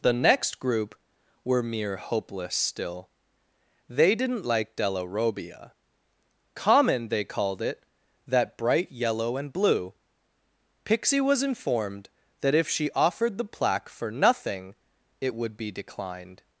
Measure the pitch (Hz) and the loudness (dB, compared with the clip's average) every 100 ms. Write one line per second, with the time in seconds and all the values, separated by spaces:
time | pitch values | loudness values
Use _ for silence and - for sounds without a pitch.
0 | 127 120 156 269 - - 131 113 107 - | 2 4 4 2 -2 -4 -2 0 -2 -10
1 | _ _ _ _ 123 127 117 113 104 95 | _ _ _ _ -2 0 0 -4 -4 -6
2 | - 113 - 98 90 - - - 90 90 | -4 -4 -4 -8 -6 -4 -4 -4 -6 -6
3 | 92 _ _ _ _ _ _ _ _ 123 | -14 _ _ _ _ _ _ _ _ 4
4 | 170 214 254 247 123 117 110 - 101 95 | 4 4 -2 -2 0 0 0 -2 -2 0
5 | 90 101 117 101 87 - - _ _ _ | -2 0 0 -2 -10 -12 -18 _ _ _
6 | _ _ _ _ _ - 202 254 247 127 | _ _ _ _ _ -4 4 4 4 0
7 | 113 110 101 - 98 95 113 - _ _ | 0 -4 -2 -2 -2 0 -4 -6 _ _
8 | _ _ - 123 113 - 117 147 - 123 | _ _ 0 2 2 0 2 2 0 -2
9 | 117 113 117 127 143 185 202 117 92 _ | -2 0 -2 -2 -6 0 2 2 0 _
10 | _ _ _ _ _ _ _ _ - 220 | _ _ _ _ _ _ _ _ 0 0
11 | - 277 269 277 277 254 - 120 101 101 | 2 2 2 2 0 -2 0 0 0 -6
12 | 101 _ _ _ 139 151 160 - 147 135 | -14 _ _ _ 2 2 2 -2 -2 2
13 | 160 - 233 196 214 - 117 98 - - | 0 2 -2 -2 -8 -2 0 0 -4 -8
14 | 110 117 202 254 - 95 95 - _ _ | -8 2 2 4 -4 -6 -10 -18 _ _
15 | _ _ 131 113 113 110 107 98 - - | _ _ -4 -2 -6 -4 -6 -6 -10 -8
16 | 95 90 90 92 _ _ | -8 -8 -12 -20 _ _